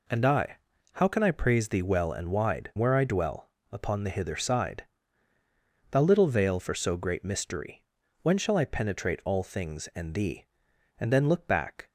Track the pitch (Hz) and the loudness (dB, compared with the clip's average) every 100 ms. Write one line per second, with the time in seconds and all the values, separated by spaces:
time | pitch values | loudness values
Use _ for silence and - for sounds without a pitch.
0 | _ 117 127 139 - - _ _ _ - | _ 0 2 2 -2 -8 _ _ _ 0
1 | 190 220 208 156 123 117 107 98 90 90 | 0 2 0 2 2 2 2 -2 0 0
2 | 85 64 85 98 110 76 - 104 120 131 | 0 -4 -4 0 0 -2 -6 -2 2 2
3 | 131 95 80 - - _ _ - - 104 | 2 0 0 -4 -16 _ _ -8 -4 -2
4 | 101 101 82 78 - 123 80 - - _ | -2 -4 -4 -4 -2 -2 -2 -8 -18 _
5 | _ _ _ _ _ _ _ _ _ 139 | _ _ _ _ _ _ _ _ _ 2
6 | 160 202 180 117 95 92 - - 98 87 | 6 6 6 4 4 0 -4 -4 -2 -2
7 | 90 87 92 98 - 82 - - _ _ | -2 -4 -4 -6 -6 -8 -10 -16 _ _
8 | _ _ 156 190 - 202 139 - 107 92 | _ _ 0 2 2 0 0 -2 -2 -2
9 | 95 82 - 95 90 101 82 78 - - | -4 -2 -2 -2 -2 -6 -6 -8 -10 -8
10 | 82 80 101 - _ _ _ _ _ _ | -6 -2 -4 -4 _ _ _ _ _ _
11 | 113 131 143 170 - 90 65 - - | 0 2 4 0 0 -2 -2 -14 -20